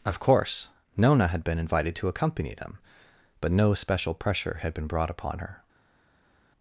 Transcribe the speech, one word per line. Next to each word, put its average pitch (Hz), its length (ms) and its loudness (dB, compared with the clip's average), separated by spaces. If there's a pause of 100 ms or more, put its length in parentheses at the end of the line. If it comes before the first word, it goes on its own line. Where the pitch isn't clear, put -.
Of 95 160 -4
course, - 500 2 (280)
Nona 117 300 6
had 85 160 -2
been 82 160 0
invited 82 380 0
to 95 100 -2
accompany 90 480 -2
them, - 240 -14 (600)
but 80 120 0
no 101 240 4
special 90 400 -2
pressure 85 460 -4
had 82 120 -4
been 80 140 -6
brought 80 240 -2
upon - 280 -8
her. - 260 -12 (960)